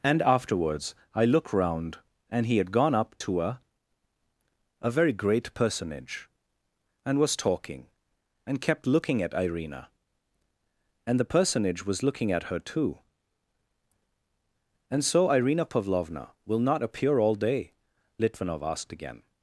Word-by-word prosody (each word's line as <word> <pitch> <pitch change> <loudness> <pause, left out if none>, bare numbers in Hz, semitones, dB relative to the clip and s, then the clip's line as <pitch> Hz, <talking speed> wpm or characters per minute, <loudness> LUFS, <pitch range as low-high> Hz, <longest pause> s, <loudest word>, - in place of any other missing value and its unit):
And 145 +4 +4
afterwards 85 - +1 0.2
I 110 +1 +4
look 155 +5 +3
round 85 -4 -1 0.3
and 120 0 0
he 115 -1 +2
had 95 -2 +1
gone 145 +7 +4
up 110 +1 -1
to 90 -4 -2
a... 115 +9 -4 1.2
a 120 - 0
very 160 +2 +4
great 105 +2 0
personage, 80 - -3 0.7
and 135 +1 0
was 150 0 +4
talking, 65 -2 -3 0.6
and 135 0 -4
kept 160 +1 0
looking 155 - +2
at 85 - -4
Irina... 85 -7 -4 1.2
and 125 +2 +2
the 125 - -2
personage 100 - +2
was 100 +3 -2
looking 130 -6 0
at 85 -2 -1
her - - -4
too.'... - - -3 1.9
'And 140 +3 0
so 170 +5 +5
Irina 140 +5 +3
Pavlovna 90 - -3 0.2
will 110 +1 0
not 135 +4 +2
appear 135 +5 +1
all 110 0 +4
day?' 105 - -2 0.5
Litvinov 90 -8 -2
asked 75 - -5
again. - - -13
115 Hz, 135 wpm, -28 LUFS, 90-135 Hz, 1.9 s, so